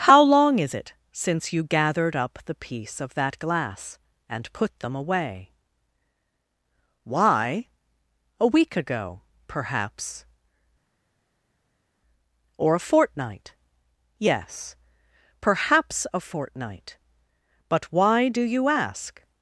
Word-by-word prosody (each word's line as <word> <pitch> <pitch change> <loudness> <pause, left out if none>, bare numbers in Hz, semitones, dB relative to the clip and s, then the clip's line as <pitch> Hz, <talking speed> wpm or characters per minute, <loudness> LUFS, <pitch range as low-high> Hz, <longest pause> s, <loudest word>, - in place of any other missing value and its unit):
"How 280 +2 +12
long 285 -1 +6
is 145 - -1
it - - -9 0.2
since 170 -1 -3
you 165 -1 0
gathered 155 +1 +1
up 125 -2 -4
the 165 - -7
piece 115 -4 -11
of 135 -3 -9
that 135 -2 -2
glass 160 - -4 0.3
and 110 0 -9
put 220 -2 -4
them 120 +2 -7
away?" 135 - -4 1.5
"Why 155 - +2 0.7
a 235 - +5
week 315 +5 +3
ago, 110 - -5 0.2
perhaps, 65 - -6 2.3
or 160 - +3
a - - -2
fortnight. 145 - 0 0.6
Yes, 70 -3 -2 0.6
perhaps 300 +10 +3
a 180 - -2
fortnight. 130 - -10 0.7
But 165 0 -1
why 220 +8 +4
do 240 0 -1
you 255 +4 +1
ask? 300 - -2
160 Hz, 105 wpm, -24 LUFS, -, 2.3 s, How